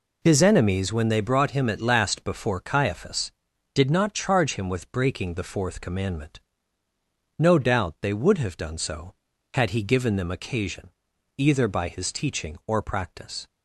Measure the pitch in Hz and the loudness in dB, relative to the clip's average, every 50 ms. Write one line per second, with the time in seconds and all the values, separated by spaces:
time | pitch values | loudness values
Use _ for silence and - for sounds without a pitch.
0 | _ _ _ _ _ 165 156 135 170 196 220 175 113 101 95 95 95 95 110 117 | _ _ _ _ _ 4 6 6 6 6 6 6 6 4 2 2 0 -2 -2 0
1 | 113 113 110 110 101 104 131 135 143 139 - 139 131 117 98 - 113 120 120 117 | 0 2 2 0 2 2 2 2 2 0 0 0 0 0 -2 -2 0 2 2 2
2 | 104 - - - _ 101 90 - - 117 98 - _ - - 143 143 104 87 - | 2 0 -2 -6 _ -8 -8 -4 -4 -4 -4 -4 _ -2 0 0 2 0 -2 -4
3 | - - - - - - _ _ _ _ _ _ _ _ _ - 135 131 151 180 | -12 -8 -6 -6 -6 -8 _ _ _ _ _ _ _ _ _ 2 4 4 4 2
4 | 202 208 _ - - - 196 185 165 131 - - 98 92 92 90 - _ - 123 | 0 0 _ -6 0 2 2 4 4 2 -2 -4 -4 -4 -4 -6 -6 _ -4 -2
5 | 127 139 139 - 107 90 85 92 90 - - 104 95 90 - - - 92 90 95 | -2 -2 -2 -2 -6 -4 -4 -6 -8 -6 -4 -4 -4 -4 -6 -8 -8 -6 -4 -4
6 | 98 98 90 78 71 - - - _ _ _ _ _ _ _ _ _ _ _ _ | -2 -4 -4 -6 -8 -14 -18 -20 _ _ _ _ _ _ _ _ _ _ _ _
7 | _ _ _ _ _ _ _ - 151 175 180 156 110 123 123 120 104 - - _ | _ _ _ _ _ _ _ 2 4 4 4 4 4 2 2 2 0 -2 -6 _
8 | - 101 101 104 120 190 214 165 127 95 82 - 85 78 80 80 - - 76 76 | -4 -4 -4 0 2 2 2 2 0 -6 -6 -8 -8 -8 -6 -8 -6 -8 -8 -10
9 | 82 92 _ _ _ _ _ _ _ _ - 139 123 104 - 120 101 101 131 131 | -12 -16 _ _ _ _ _ _ _ _ -2 -2 0 0 0 -4 0 2 2 2
10 | 123 117 104 95 90 85 90 - - - - 117 101 90 - - - - _ _ | 2 0 0 0 -2 -4 -6 -8 -8 -6 -4 -4 -4 -4 -6 -10 -16 -20 _ _
11 | _ _ _ _ _ _ _ - 135 151 147 139 123 104 92 95 87 85 - - | _ _ _ _ _ _ _ 0 2 2 4 4 2 0 0 -2 -4 -4 -6 -6
12 | 92 - - - - 143 - - - 78 78 - _ - 110 107 - - - 98 | -8 -6 -6 -4 -6 -4 -4 -4 -8 -8 -12 -12 _ -2 -2 -2 -2 -2 -4 -4
13 | 92 - _ - - - - - - _ _ _ | -4 -6 _ -18 -16 -14 -14 -14 -14 _ _ _